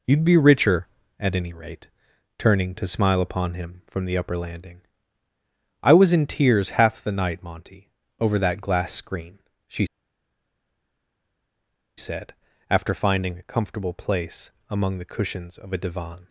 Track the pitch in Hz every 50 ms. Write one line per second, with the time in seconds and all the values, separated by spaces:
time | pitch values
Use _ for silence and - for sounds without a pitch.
0 | _ - 139 151 160 170 175 170 139 143 143 - - 104 92 85 87 _ _ _
1 | _ _ _ _ 104 98 92 92 87 85 82 82 82 80 82 _ - _ _ _
2 | _ _ _ _ _ _ _ - - 113 104 98 92 92 90 - 104 95 - -
3 | 101 95 95 92 92 - - 92 90 90 90 90 85 85 87 90 _ _ _ 95
4 | 92 90 90 90 87 - 87 87 87 85 87 85 85 87 87 90 _ _ _ _
5 | _ _ _ _ _ _ _ _ _ _ _ _ _ _ _ _ - 127 156 180
6 | 196 170 175 165 151 - - - 143 127 117 101 95 - - - 117 110 - -
7 | _ 107 98 98 95 90 85 - 87 85 82 82 - - 95 90 _ _ _ _
8 | _ _ _ _ 117 107 104 101 92 90 90 101 - 101 92 90 87 - - -
9 | - - 98 87 82 85 98 _ _ _ _ _ _ _ - - 101 - _ _
10 | _ _ _ _ _ _ _ _ _ _ _ _ _ _ _ _ _ _ _ _
11 | _ _ _ _ _ _ _ _ _ _ _ _ _ _ _ _ _ _ _ -
12 | - - 82 82 - - _ _ _ _ _ _ _ _ 101 95 - - 95 -
13 | - 101 95 95 92 92 87 87 - - - 120 107 - - 107 95 90 87 -
14 | - - 101 90 85 85 - - - - _ _ _ _ 107 101 101 95 95 92
15 | 87 _ - - 104 - - 92 87 87 - - - 98 95 87 - 90 85 90
16 | 85 82 82 82 90 _